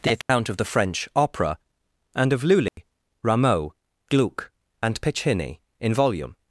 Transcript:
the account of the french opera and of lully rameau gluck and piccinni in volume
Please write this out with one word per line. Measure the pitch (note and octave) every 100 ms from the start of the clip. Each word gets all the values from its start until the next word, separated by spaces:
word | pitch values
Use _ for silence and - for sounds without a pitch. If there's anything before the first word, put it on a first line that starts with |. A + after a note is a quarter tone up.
the | -
account | A2+ - B2 A2+
of | F#2+
the |
french | G#2+ B2 G2 F2 -
opera | C#3+ D3 - D#2 D#2 _ _ _ _ _
and | - C3
of | C3
lully | D3 G3 G2+ - _ _ _ _
rameau | A2+ A2+ C3 F#2 D2+ _ _ _ _
gluck | C#3 A#2 - - _ _ _
and | A2+ A2
piccinni | D#3 - D#3 G2+ C2+ - _ _
in | A2+
volume | A2+ C#3 F2+ B1+ - _